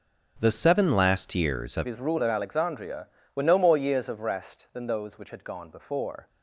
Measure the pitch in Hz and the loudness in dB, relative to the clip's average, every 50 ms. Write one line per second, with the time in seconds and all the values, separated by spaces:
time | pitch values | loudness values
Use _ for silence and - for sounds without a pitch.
0 | _ _ _ _ _ _ _ - 110 113 - - - 165 180 202 196 175 120 98 | _ _ _ _ _ _ _ 0 0 2 2 4 4 4 4 4 4 2 4 4
1 | 95 95 95 90 - - - 92 82 76 65 60 58 - - 82 78 123 113 113 | 4 4 4 2 -2 -2 0 0 0 0 -2 -4 -4 -4 -4 -4 -4 -4 -6 -6
2 | 127 151 165 156 123 117 113 104 101 95 - 151 165 175 156 113 101 82 69 73 | -4 -4 -2 0 0 0 0 -2 -4 -2 -2 -2 -2 -2 -4 -8 -10 -10 -10 -10
3 | 95 _ _ _ _ _ _ 139 139 156 175 196 185 175 160 147 139 139 139 131 | -12 _ _ _ _ _ _ 0 4 4 4 6 6 6 6 4 4 0 0 0
4 | 120 - 117 104 110 113 98 95 - - - _ - _ _ 127 120 120 113 107 | -2 -4 -8 -4 -4 -4 -4 -4 -8 -12 -20 _ -20 _ _ -10 -4 -4 -4 -4
5 | 104 104 - - 101 - - 98 _ - 98 90 85 82 78 80 - - 143 143 | -4 -10 -12 -16 -16 -14 -14 -14 _ -12 -12 -12 -12 -16 -18 -20 -10 -8 -6 -6
6 | 117 95 - - - _ _ _ | -4 -6 -8 -12 -16 _ _ _